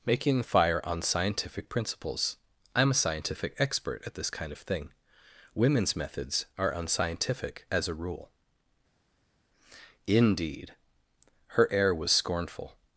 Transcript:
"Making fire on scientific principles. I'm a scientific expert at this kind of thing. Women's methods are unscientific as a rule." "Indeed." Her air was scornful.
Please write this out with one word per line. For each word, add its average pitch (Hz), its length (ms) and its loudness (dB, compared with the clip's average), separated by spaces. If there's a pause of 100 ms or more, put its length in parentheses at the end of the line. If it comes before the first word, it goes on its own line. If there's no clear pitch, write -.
"Making 131 380 2
fire 85 400 4
on 85 180 -4
scientific - 680 -2
principles. - 680 -4 (380)
I'm 135 160 4
a 135 40 2
scientific 85 640 -2
expert 139 460 -2
at - 100 -10
this - 140 -6
kind 78 220 -8
of 73 80 -12
thing. 80 320 -6 (640)
Women's 117 420 2
methods 69 500 -4 (120)
are 95 140 0
unscientific - 1000 -4
as 87 160 0
a 85 80 -4
rule." 82 360 -8 (1700)
"Indeed." 90 680 2 (760)
Her - 240 4
air 98 220 4
was 78 180 -2
scornful. - 680 -2 (180)